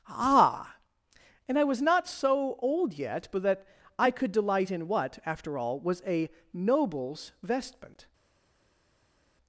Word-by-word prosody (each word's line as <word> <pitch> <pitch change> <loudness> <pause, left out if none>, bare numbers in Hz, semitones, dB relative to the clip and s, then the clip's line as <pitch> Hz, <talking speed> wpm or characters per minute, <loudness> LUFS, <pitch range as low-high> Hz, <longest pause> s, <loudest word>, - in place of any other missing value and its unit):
Ah! 265 +3 +4 0.7
and 265 +3 +1
I - - +6
was 275 -3 0
not 345 +3 +4
so 275 -6 0
old 280 - 0
yet 155 +2 -6
but 195 -1 -3
that 195 -1 +1 0.3
I 250 +2 +6
could 255 +1 -3
delight 195 -3 +1
in 170 -3 -5
what, 200 -12 -2
after 160 -2 -6
all, 120 +2 -3
was 180 +3 -3
a 165 -3 -1 0.2
nobles 180 - -1
vestment 250 0 -6
215 Hz, 135 wpm, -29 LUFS, 170-270 Hz, 0.7 s, I